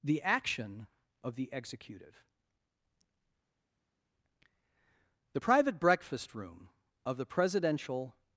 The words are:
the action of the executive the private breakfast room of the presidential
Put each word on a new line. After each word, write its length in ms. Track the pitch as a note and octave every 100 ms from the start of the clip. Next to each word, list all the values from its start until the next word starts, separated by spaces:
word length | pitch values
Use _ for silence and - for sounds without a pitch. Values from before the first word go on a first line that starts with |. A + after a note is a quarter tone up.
the 200 | C#3+ D3+
action 640 | F#3 B3+ - - G#2+ G2+ A2 _ _ _
of 120 | B2+
the 180 | A#2+ B2+
executive 720 | C3+ A#2+ B2 - G2 D2+ - _ _ _ _ _ _ _ _ _ _ _ _ _ _ _ _ _ _ _ _ _ _ _ _ _ _ _ _ _ _ _
the 100 | C#3
private 400 | - C4+ C#4 E3+
breakfast 540 | F3 F3+ - C3 -
room 380 | A2+ F#2 E2+ F2 _ _ _
of 120 | B2 B2+
the 100 | B2+
presidential 880 | - F3+ G3 E3 D3+ - B2+ C3 - _